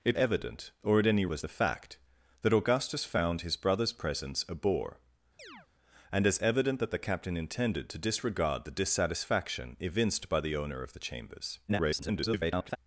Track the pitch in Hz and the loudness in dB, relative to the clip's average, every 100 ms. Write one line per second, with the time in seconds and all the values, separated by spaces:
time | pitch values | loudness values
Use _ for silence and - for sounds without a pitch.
0 | 123 98 123 98 - - - _ 104 107 | 2 2 2 2 -2 -10 -16 _ 4 6
1 | 107 107 90 76 - - 98 55 - - | 6 4 2 -2 -6 0 0 0 -10 -20
2 | _ _ _ _ 113 107 104 127 - 147 | _ _ _ _ 4 4 6 2 0 -6
3 | - 92 85 85 87 - 98 98 117 - | -2 0 2 0 -2 0 2 2 0 -2
4 | 78 73 69 69 - 82 101 82 50 - | -4 -2 -4 -6 -6 0 2 2 -2 -10
5 | _ _ _ _ 453 247 - _ _ - | _ _ _ _ -20 -20 -20 _ _ -20
6 | - 196 101 - 107 120 131 131 113 87 | -4 2 4 4 2 2 0 0 -2 -2
7 | - 90 92 85 80 - 120 82 - 82 | -2 -4 -2 -4 -4 -2 -2 -2 -6 -4
8 | 107 - 120 95 80 67 - 67 95 - | -4 -2 -2 0 0 0 -6 -4 -2 2
9 | 85 85 - 104 - - 64 58 90 92 | 0 -2 0 -2 0 -8 -8 -6 -2 0
10 | 110 - - 80 76 73 73 65 64 - | 0 0 0 0 0 -2 -4 -6 -10 -10
11 | - 60 53 - - - - 101 78 - | -10 -10 -10 -12 -12 -12 -4 0 2 0
12 | - 95 - 107 85 90 - - | -2 -2 0 0 0 0 -4 -8